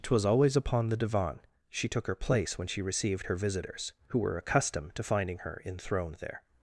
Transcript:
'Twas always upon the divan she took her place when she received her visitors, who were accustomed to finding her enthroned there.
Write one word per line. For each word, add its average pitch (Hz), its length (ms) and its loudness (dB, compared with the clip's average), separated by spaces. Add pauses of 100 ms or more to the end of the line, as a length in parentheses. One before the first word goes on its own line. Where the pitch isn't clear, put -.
'Twas 107 220 4
always 131 300 6
upon 120 340 2
the 113 80 0
divan 107 420 0 (300)
she - 180 -4
took - 200 -2
her 95 80 0
place 113 420 0
when 90 100 -4
she - 140 -4
received 95 460 -2
her 95 100 0
visitors, 95 580 -4 (140)
who 127 120 0
were 95 180 0
accustomed - 580 0
to 113 80 -6
finding 95 360 0
her - 260 -10
enthroned 92 560 -4
there. - 200 -10 (220)